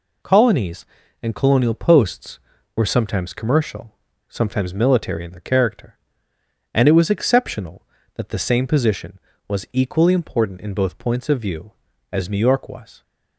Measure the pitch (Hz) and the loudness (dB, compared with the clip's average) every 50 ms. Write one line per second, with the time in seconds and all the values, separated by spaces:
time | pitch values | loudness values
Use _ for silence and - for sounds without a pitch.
0 | _ _ _ _ _ - 190 208 247 247 196 135 101 87 85 - - _ _ _ | _ _ _ _ _ 4 4 6 6 6 4 2 0 -4 -6 -12 -16 _ _ _
1 | _ _ _ _ - 117 107 - - 135 139 131 127 117 110 _ - - 170 147 | _ _ _ _ -6 -6 -4 0 2 2 4 4 2 0 -2 _ 2 6 6 6
2 | 107 - - - - - - _ _ _ _ _ _ _ _ - 107 - - 123 | 6 2 -4 -12 -18 -20 -20 _ _ _ _ _ _ _ _ -2 -2 0 0 0
3 | 110 - - 95 90 - - - - 113 135 156 147 - - - 113 113 _ _ | 0 0 -4 -4 -4 -6 -10 -8 -4 0 0 0 0 -2 -10 -14 -14 -16 _ _
4 | _ _ _ _ _ _ - - 117 104 - 107 95 90 90 98 117 135 135 117 | _ _ _ _ _ _ -4 -4 -4 -2 -2 -4 -4 -4 -2 0 2 2 2 2
5 | - - 92 87 85 85 90 87 _ - 131 131 127 107 - - - - _ _ | 0 -4 -6 -6 -8 -10 -14 -16 _ -2 0 0 0 0 -4 -8 -20 -20 _ _
6 | _ _ _ _ _ _ _ _ _ _ _ _ _ _ - - 123 147 160 170 | _ _ _ _ _ _ _ _ _ _ _ _ _ _ 0 2 4 6 6 4
7 | 165 - 208 - - - - 247 247 - - - 92 80 90 - _ _ _ _ | 4 2 -2 -4 0 0 0 0 0 0 -10 -8 -10 -10 -14 -18 _ _ _ _
8 | _ _ _ - 104 _ - 98 - - 123 123 135 127 156 143 120 113 98 - | _ _ _ -12 -8 _ -6 -8 -2 0 0 0 0 0 -2 0 2 0 -2 -2
9 | - 92 95 - _ _ _ _ _ _ 104 98 - _ - 127 131 - - 160 | -8 -16 -18 -20 _ _ _ _ _ _ -6 -6 -6 _ -2 -2 -2 0 0 2
10 | 165 175 185 180 165 - - 120 113 101 95 92 - 104 98 101 95 92 - _ | 2 2 2 0 -2 -4 -2 -2 -2 -2 -4 -10 -8 -6 -2 -2 -2 -2 -2 _
11 | - 120 120 127 - - 147 123 110 98 85 78 - - _ _ _ _ _ _ | -4 -4 -4 -2 -2 -2 -2 -2 -2 -6 -6 -6 -10 -16 _ _ _ _ _ _
12 | _ _ - 98 90 90 98 98 110 123 135 131 - - - - 110 - - - | _ _ -6 -6 -4 -2 -2 0 2 2 0 0 -4 -12 -16 -16 -16 -20 -20 -20
13 | _ _ _ _ _ _ _ | _ _ _ _ _ _ _